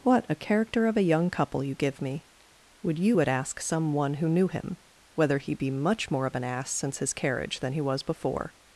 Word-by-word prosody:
What 250 -1 +5
a 155 - +1
character 225 +6 +2
of 225 - +1
a 205 - +5
young 165 0 +4
couple 145 -6 -1
you 135 -1 -4
give 140 -1 -2
me! 140 +3 -5 0.6
Would 165 -4 -1
you 210 +4 +4
would 150 -6 +4
ask 130 0 -1
some 160 -2 0
one 145 0 +1
who 165 +2 0
knew 180 +3 +4
him, 175 +2 -6 0.4
whether 145 -3 +3
he 140 - -4
be 135 -2 -2
much 165 +12 0
more 130 -1 +1
of 130 - -6
an 125 - -2
ass 125 +1 -4
since 140 -3 -2
his - - 0
carriage - - -2
than 130 - -3
he 155 - -2
was 135 -1 -1
before. 165 +2 -4
150 Hz, 235 wpm, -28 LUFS, 135-175 Hz, 0.6 s, What